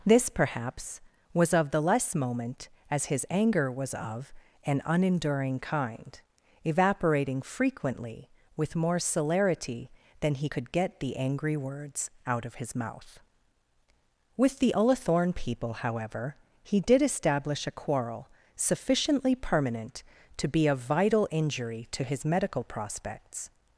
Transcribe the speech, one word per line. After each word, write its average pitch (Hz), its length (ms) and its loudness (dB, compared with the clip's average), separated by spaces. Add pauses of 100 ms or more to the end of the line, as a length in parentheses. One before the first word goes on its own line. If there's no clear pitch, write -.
This, 226 240 6
perhaps, - 680 -4 (340)
was 170 200 4
of 156 180 4
the 156 100 2
less 196 340 2
moment 123 540 -4 (200)
as 143 160 0
his 135 240 -2
anger 185 420 2
was 131 220 -6
of 113 400 -8 (320)
an 143 200 2
unenduring 151 760 2
kind, 131 580 -6 (460)
evaporating 156 760 2
frequently 131 880 -4 (280)
with 156 180 -2
more 170 240 2
celerity 156 920 0 (280)
than 151 160 2
he 139 140 -2
could 127 260 -6
get 180 280 -2
the 135 160 -4
angry 143 400 -2
words 139 540 -8 (160)
out 120 180 -2
of 120 100 -12
his - 200 -10
mouth. 113 440 -10 (1160)
With 262 240 2
the 247 160 4
Ullathorne 180 580 2
people, 120 400 -4
however, 117 600 -6 (260)
he 202 180 2
did 254 220 6
establish 147 640 0
a 147 60 -6
quarrel 117 560 -4 (260)
sufficiently 262 800 0
permanent 123 680 -2 (340)
to 156 120 -2
be 156 180 4
of 139 120 4
vital 190 520 2
injury 123 640 -4
to 135 120 -4
his 131 200 -4
medical 165 380 0
prospects. - 840 -10 (280)